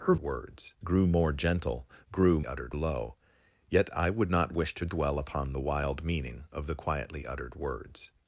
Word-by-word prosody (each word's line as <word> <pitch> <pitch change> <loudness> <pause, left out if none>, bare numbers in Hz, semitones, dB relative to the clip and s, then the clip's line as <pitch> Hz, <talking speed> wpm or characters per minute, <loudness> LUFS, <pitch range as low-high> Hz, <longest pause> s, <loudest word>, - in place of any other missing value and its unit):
Her 185 - +8
words - - -7
grew 95 +2 +4
more 85 -3 +4
gentle 85 +4 0 0.2
grew 90 -4 +6
uttered 60 -2 -7
low 75 -2 -2 0.5
yet - - +4
I 85 +1 +3
would 105 -2 +1
not 85 0 +3
wish 80 -1 +1
to 90 - -3
dwell 80 -5 0
upon 70 -1 -3
the 65 - -3
wild 70 +1 -1
meaning 70 -6 -3
of 75 -2 -6
the - - -2
quietly - - -4
uttered - - -7
words. - - -7
80 Hz, 175 wpm, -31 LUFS, 70-85 Hz, 0.5 s, Her